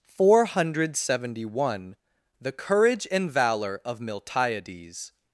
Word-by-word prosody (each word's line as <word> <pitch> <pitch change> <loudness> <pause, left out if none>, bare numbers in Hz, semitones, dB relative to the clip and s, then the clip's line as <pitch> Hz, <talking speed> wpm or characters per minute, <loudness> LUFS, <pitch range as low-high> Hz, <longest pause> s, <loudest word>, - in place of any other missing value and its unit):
Four 215 +5 +6
hundred 160 -6 -1
seventy 120 0 -2
one 95 -7 -7 0.5
the 130 +2 -5
courage 210 - +2
and 190 -2 0
valor 105 -6 0
of 120 -1 -8
Miltiades. 100 -6 -5
125 Hz, 115 wpm, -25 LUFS, 105-170 Hz, 0.5 s, Four